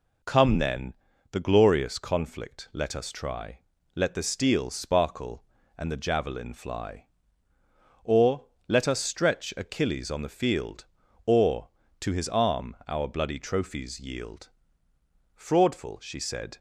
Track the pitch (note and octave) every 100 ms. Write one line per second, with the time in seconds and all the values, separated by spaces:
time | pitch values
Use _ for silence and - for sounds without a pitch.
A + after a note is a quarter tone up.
0 | _ _ - C3+ C3 F#2 C#2 B1+ B1+ -
1 | _ _ _ F#2+ F2 G2+ G#2+ D#2 B1 -
2 | - F2 D#2+ - - - - - D2 D2+
3 | - - C#2 B1 G#1+ A#1+ _ _ _ -
4 | F2+ - - - C3 G2 B1+ - - F2+
5 | D#2+ - B1 A#1+ _ _ _ - E2 D2
6 | E2+ D#2 C#2 B1+ A#1+ A#1+ - A#1+ G#1+ G1+
7 | _ _ _ _ _ _ _ _ _ _
8 | - A2+ A#2+ C#3 _ _ - B2 C#3 C3
9 | - - E3 A2+ - - F#2+ - C#3 C#2
10 | A#1+ D2 C#2+ - B2 F2 A#1 - - _
11 | _ _ - A#2 F#2+ A#1+ - _ _ _
12 | - F2+ E2 A2+ A2+ C2+ B1 A1+ - D2+
13 | D2 D#2 D2+ C#2+ - F#2+ F#2 D2 B1+ B1+
14 | C2+ B1 A1+ A1 - _ _ _ _ _
15 | _ _ _ _ - E3 F3+ - A1+ G1+
16 | - C#2 - A#1+ A1 -